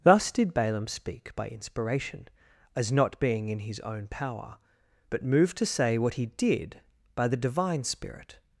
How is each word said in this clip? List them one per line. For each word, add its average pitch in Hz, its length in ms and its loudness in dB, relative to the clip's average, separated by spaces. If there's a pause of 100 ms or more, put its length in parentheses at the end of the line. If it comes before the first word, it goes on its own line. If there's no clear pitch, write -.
Thus 202 280 8
did 208 220 2
Balaam 110 340 0
speak - 480 -10
by 107 120 -4
inspiration, 120 800 -6 (480)
as 117 160 -2
not 135 280 2
being 113 300 0
in 107 100 -4
his 104 220 -8
own 107 260 -8
power, 113 500 -10 (520)
but - 140 -4
moved 147 340 4
to 233 80 0
say 117 320 0
what 120 180 0
he 123 100 -2
did 113 560 -2 (340)
by 123 120 0
the 123 100 0
Divine 143 460 -2
Spirit. - 560 -10 (200)